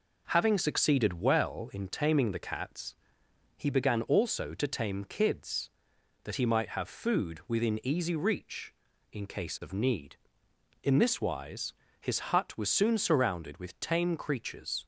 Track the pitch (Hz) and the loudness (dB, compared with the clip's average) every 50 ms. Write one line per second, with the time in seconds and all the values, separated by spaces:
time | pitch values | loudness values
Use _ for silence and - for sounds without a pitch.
0 | _ _ _ _ _ - - 170 185 220 214 185 - 151 139 - - - 143 135 | _ _ _ _ _ 0 2 2 4 4 2 2 2 0 0 2 4 4 4 4
1 | 117 98 87 85 90 127 156 156 104 76 71 80 110 127 - 98 98 90 - - | 4 2 2 2 2 4 4 4 2 0 -4 -6 -8 -6 -6 -6 -6 -6 -4 -2
2 | 147 151 160 143 127 107 87 87 - - - 73 90 - _ - - - - _ | 0 2 4 4 2 2 -2 -4 -6 -6 -4 -4 -4 -6 _ -12 -12 -12 -14 _
3 | _ _ _ _ _ _ _ _ _ _ _ _ - 143 127 135 123 139 120 113 | _ _ _ _ _ _ _ _ _ _ _ _ -4 0 0 2 2 4 2 2
4 | 113 - 139 190 247 220 - - 85 73 85 - - 139 - - 117 104 98 98 | 2 4 4 4 4 2 -2 -4 -4 -6 -2 -4 -4 -4 -2 -4 -2 -2 -2 -4
5 | 101 _ - - 214 202 - 78 - - - - - - _ _ _ _ _ _ | -6 _ -2 0 0 0 0 -4 -8 -8 -8 -8 -8 -8 _ _ _ _ _ _
6 | _ _ _ _ _ 107 101 - 123 113 117 110 110 - - 95 90 - - - | _ _ _ _ _ -6 -2 0 2 4 4 2 2 0 -4 -6 -6 -6 -10 -6
7 | - 233 233 160 98 82 82 - - - 117 113 117 113 107 107 - 127 151 175 | -2 0 0 0 0 -2 -6 -10 -4 -2 0 2 2 2 0 0 0 -2 -2 0
8 | 170 165 175 151 151 220 196 - - - - - - - _ _ _ _ _ _ | 0 -2 -2 0 0 0 -2 -2 -6 -12 -12 -12 -12 -14 _ _ _ _ _ _
9 | _ _ - 104 101 98 - 104 90 82 - - - 78 92 98 120 131 117 80 | _ _ -8 -8 -8 -6 -4 -6 -6 -6 -6 -10 -8 -6 -2 0 2 2 0 0
10 | 69 - - _ _ _ _ _ _ _ _ _ _ _ _ _ - 139 135 139 | -4 -12 -20 _ _ _ _ _ _ _ _ _ _ _ _ _ 0 4 4 4
11 | 220 247 - - 113 90 78 67 69 73 87 113 - - _ _ _ _ _ _ | 4 4 2 0 0 -2 -2 -2 -6 -10 -8 -8 -10 -10 _ _ _ _ _ _
12 | - - 110 - - - - 180 196 - - - 107 - - - 208 233 233 208 | -4 -4 -4 -2 -2 2 2 2 2 0 -6 -4 -2 0 2 4 4 4 4 2
13 | - - 165 131 127 104 90 85 76 71 78 - 90 90 - _ - - 165 170 | 2 2 4 4 4 2 0 -2 -6 -10 -10 -8 -10 -10 -8 _ -4 0 0 2
14 | 175 180 170 156 - - 147 117 - - - - - - - - - | 2 0 0 -2 0 -2 -2 -2 -4 -8 -10 -10 -8 -6 -6 -6 -4